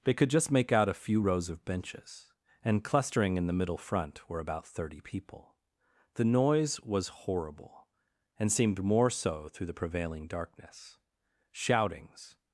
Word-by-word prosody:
They 130 - +4
could 140 +2 +4
just 160 +2 +3
make 130 -2 +4
out 105 -3 +6
a 95 - -1
few 110 0 0
rows 90 -4 +1
of 85 0 -10
benches, 90 -1 -9 0.3
and 105 -2 +1
clustering 125 -9 +2
in 90 -1 0
the 85 - -1
middle 90 -2 -1
front 85 -8 -5
were 85 -1 -5
about 80 0 -6
thirty - - -9
people. - - -12 0.6
The 120 - +1
noise 145 +5 +4
was 100 -5 -4
horrible, 80 -7 -6 0.5
and 105 -1 +1
seemed 105 -4 +3
more 110 +6 +5
so 80 -11 -3
through 95 - -9
the 85 - -7
prevailing 85 -3 -5
darkness. 85 0 -11 0.5
Shoutings - - -1
95 Hz, 160 wpm, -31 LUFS, 85-120 Hz, 0.6 s, out